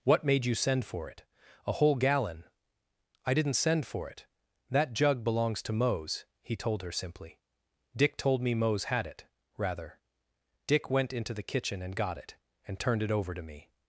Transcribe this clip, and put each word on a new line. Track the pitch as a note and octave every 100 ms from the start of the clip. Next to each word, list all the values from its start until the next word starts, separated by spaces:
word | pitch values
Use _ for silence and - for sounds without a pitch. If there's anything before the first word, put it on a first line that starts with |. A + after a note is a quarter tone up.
"What | B2 D#3+
made | D3 C#3 B2
you |
send | A#2 C3+ C3
for | - F2 D2+
it? | - _ _ - - -
A |
whole | - D3+
gallon!" | C3+ C3 C#3+ G2 D#2+ - _ _ _ _ _ _ _
"I | -
didn't | C3+ C#3+
send | B2+ D#3+ D#3+
for | - G2 D#2
it. | - - _ _ _ _
That | C3 D3+
jug | A#2 D3 C3
belongs | A2+ A2+ A#2 A2
to | -
Mose," | A2 B2 F#2 D#2 - - _
he | - A2+
told | A#2 G#2+
her | F2+
simply. | - F2 - E2 - _ _ _ _ _
"Dick | A2+ C#3+ -
told | C#3 C3
me | B2
Mose | A2+ A2+ G#2
had | - B2 F2
it; | - - _ _ -
rather, | G2 E2+ D#2+ - _ _ _ _ _ _ -
Dick | D3 -
went | C3 C3
into | B2 A2
the | G#2+
kitchen | - C3 - F#2+
and | F2+
got | F#2 G2 F2
it, | - - _ _ -
and | F#2+
turned | - A2+
it | G#2+
over | G#2+ F2+
to | E2+
me." | D#2+ D2 - _